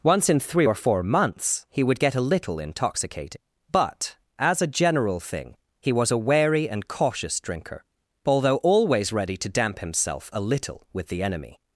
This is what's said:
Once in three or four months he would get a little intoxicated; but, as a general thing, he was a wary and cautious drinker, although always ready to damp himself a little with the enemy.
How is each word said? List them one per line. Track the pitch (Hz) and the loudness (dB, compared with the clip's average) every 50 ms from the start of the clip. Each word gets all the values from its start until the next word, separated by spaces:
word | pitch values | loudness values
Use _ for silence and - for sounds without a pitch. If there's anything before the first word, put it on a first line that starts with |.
| - | 4
Once | 156 180 202 - - | 4 4 4 4 4
in | 160 139 | 2 2
three | - - - 170 | 0 0 2 4
or | 156 113 104 | 4 4 2
four | - - 127 104 92 | 2 2 2 2 2
months | 90 95 131 185 202 113 - - - - - - - _ | 2 2 2 2 2 0 -2 -4 -4 -4 -4 -4 -8 _
he | _ 143 | _ 0
would | 135 123 131 - | 2 2 2 2
get | 147 139 131 | 0 0 0
a | 131 123 135 | 0 0 0
little | 185 180 - - 85 78 | 0 0 0 -4 -6 -6
intoxicated; | 78 76 82 - 127 101 - - - 90 - 78 71 - - - _ _ _ _ _ _ | -6 -8 -4 -2 -4 -2 -2 -4 -8 -6 -8 -10 -10 -10 -14 -18 _ _ _ _ _ _
but, | - 190 143 85 - _ - - - _ _ _ _ | 0 0 0 0 -4 _ -10 -10 -10 _ _ _ _
as | - 135 165 185 - | 0 0 2 2 2
a | 180 156 | 0 -2
general | 131 - 175 170 160 143 117 101 92 87 | 0 2 2 2 4 2 2 0 -2 -2
thing, | - - - 80 64 62 - _ _ _ _ _ | -6 -6 -8 -8 -8 -10 -18 _ _ _ _ _
he | - 139 | -2 0
was | 123 117 120 117 | 2 2 2 2
a | 123 117 | 0 0
wary | 110 123 143 156 151 156 156 156 156 123 | 2 2 4 4 4 2 2 0 -2 -2
and | 110 104 98 | -4 -6 -6
cautious | - - - 160 131 - - - 80 - - | -8 -4 -2 -2 0 0 -4 -8 -6 -6 -8
drinker, | - - 90 82 - - - - _ _ _ _ _ _ _ _ | -6 -8 -8 -8 -8 -12 -14 -14 _ _ _ _ _ _ _ _
although | _ 143 139 139 131 135 135 | _ 2 2 4 4 2 2
always | 131 - 175 196 220 233 180 135 104 101 - | 2 2 4 4 4 4 4 2 2 2 0
ready | 110 107 98 92 95 - | -2 -2 -2 -2 -4 -6
to | - 98 | -6 -4
damp | - 123 113 107 98 - | -2 0 0 0 -4 -6
himself | - 85 82 - - - 73 67 - - | -8 -6 -4 -2 -2 -2 -4 -8 -10 -8
a | - 107 | -6 -4
little | 101 107 139 135 - - 65 - _ _ | -2 0 -2 -2 -2 -8 -12 -14 _ _
with | - 95 87 - | -8 -8 -6 -4
the | 92 87 | -4 -2
enemy. | 95 101 92 80 69 55 - _ _ _ _ | -2 -2 -4 -6 -8 -12 -18 _ _ _ _